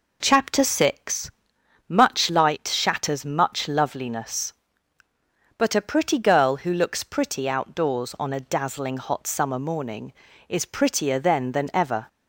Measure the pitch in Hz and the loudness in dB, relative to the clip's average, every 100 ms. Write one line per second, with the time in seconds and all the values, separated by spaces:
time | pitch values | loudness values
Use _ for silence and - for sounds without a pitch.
0 | _ _ - 269 - - 262 - 147 - | _ _ 4 4 4 0 2 2 0 0
1 | - - - _ _ _ _ _ _ 170 | -8 -8 -8 _ _ _ _ _ _ 4
2 | 247 - - 170 156 151 - - 196 165 | 4 4 0 4 2 2 -6 -2 0 0
3 | - 143 147 147 175 - - 147 147 135 | -4 -4 -4 0 0 0 -2 0 0 -2
4 | 127 113 113 - - _ _ _ _ _ | -8 -8 -8 -8 -8 _ _ _ _ _
5 | _ _ _ _ _ _ 226 208 - 311 | _ _ _ _ _ _ 0 0 0 -2
6 | - 285 208 165 135 139 175 175 170 - | 0 2 6 6 6 2 -2 0 -2 -2
7 | - - 180 - 135 131 - - 156 127 | -6 -4 -4 -4 -4 -4 -4 -2 0 0
8 | 123 - 143 139 131 156 135 - 135 131 | -4 -6 -4 -6 -2 -2 -2 -4 -6 -6
9 | - 139 - - 143 127 143 165 127 107 | -4 -4 -4 -2 -2 -2 -4 -4 -6 -8
10 | 127 _ - - _ 175 - - 277 - | -12 _ -20 -20 _ -6 -4 0 0 2
11 | 147 135 165 151 127 135 143 185 151 113 | 0 2 2 2 0 -2 0 0 0 -2
12 | 113 _ | -6 _